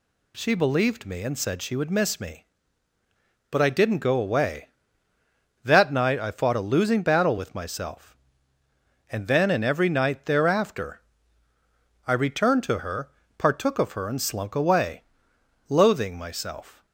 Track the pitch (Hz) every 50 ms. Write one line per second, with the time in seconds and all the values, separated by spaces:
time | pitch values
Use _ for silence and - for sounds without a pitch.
0 | _ _ _ _ _ _ _ - - 226 226 180 160 131 139 160 208 240 220 -
1 | - 101 92 87 98 127 147 - - 107 90 87 - - 123 131 151 151 190 208
2 | 208 190 - - 104 82 80 - _ _ _ _ _ _ _ _ _ _ _ _
3 | _ _ _ _ _ _ _ _ _ _ - 139 147 143 127 - 208 220 214 165
4 | - 127 131 131 107 95 113 135 147 95 76 73 - _ _ _ _ _ _ _
5 | _ _ _ _ _ _ _ _ _ _ _ _ _ 120 147 185 202 143 147 127
6 | 123 131 135 123 107 107 - - 139 123 117 113 98 101 127 160 214 208 226 214
7 | 175 160 156 165 180 165 120 98 95 - - 95 87 85 - - 92 80 - -
8 | - - _ _ _ _ _ _ _ _ _ _ _ _ _ _ _ _ _ _
9 | _ _ - 110 98 98 131 156 185 202 180 113 107 120 147 160 180 185 160 135
10 | 131 139 143 139 _ - 147 147 156 170 185 214 208 - - - 82 71 - _
11 | _ _ _ _ _ _ _ _ _ _ _ _ _ _ _ _ _ _ _ _
12 | _ - 127 123 139 139 139 - 208 240 269 254 - - 117 95 95 90 90 117
13 | 143 _ _ _ _ _ _ - - 151 143 - - 277 277 - 143 - - 104
14 | 95 101 127 135 - - - 101 98 101 - 143 147 165 185 175 117 85 78 -
15 | _ _ _ _ _ _ _ _ _ _ _ _ _ _ 135 156 190 226 208 147
16 | 107 95 87 85 87 85 82 - - 98 76 - - - - _ _ _